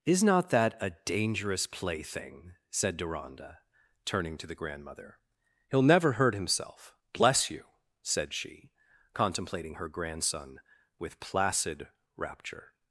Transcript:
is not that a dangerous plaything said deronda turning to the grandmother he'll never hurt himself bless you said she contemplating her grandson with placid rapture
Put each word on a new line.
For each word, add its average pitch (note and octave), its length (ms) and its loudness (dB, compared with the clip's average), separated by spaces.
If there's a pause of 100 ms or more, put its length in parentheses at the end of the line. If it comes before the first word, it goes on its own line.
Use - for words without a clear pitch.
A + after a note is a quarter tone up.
is F#3 200 4
not F#3 260 6
that A2+ 320 4
a G2 100 -2 (140)
dangerous G2+ 600 0
plaything E2+ 840 -8 (180)
said F#2 260 -2
deronda D#2 600 -8 (440)
turning E2 360 -2
to - 80 -14
the E2 80 -10
grandmother C#2+ 640 -12 (500)
he'll C3+ 140 4
never D#3+ 300 6
hurt B2 200 4
himself - 640 -6 (180)
bless - 380 4
you D2 140 -12 (360)
said - 320 -2
she - 380 -12 (420)
contemplating F2 600 -2
her E2 140 -8
grandson D#2 680 -6 (380)
with D#2+ 220 -10
placid F2+ 720 -2 (280)
rapture - 560 -12 (160)